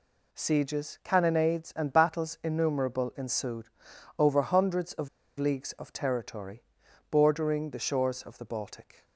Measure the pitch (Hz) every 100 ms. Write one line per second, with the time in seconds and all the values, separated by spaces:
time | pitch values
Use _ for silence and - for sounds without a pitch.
0 | _ _ _ - - 151 143 147 147 -
1 | - 190 170 160 160 165 - - 147 160
2 | 165 - 160 - 165 156 160 143 131 123
3 | 123 - 127 - 131 117 110 _ - -
4 | - - 151 139 123 185 196 175 175 -
5 | 143 _ _ - 143 139 - - 139 -
6 | 139 123 - 110 98 107 _ _ _ _
7 | _ 151 151 151 156 151 151 123 - 135
8 | 131 127 - - 117 113 104 - - -
9 | _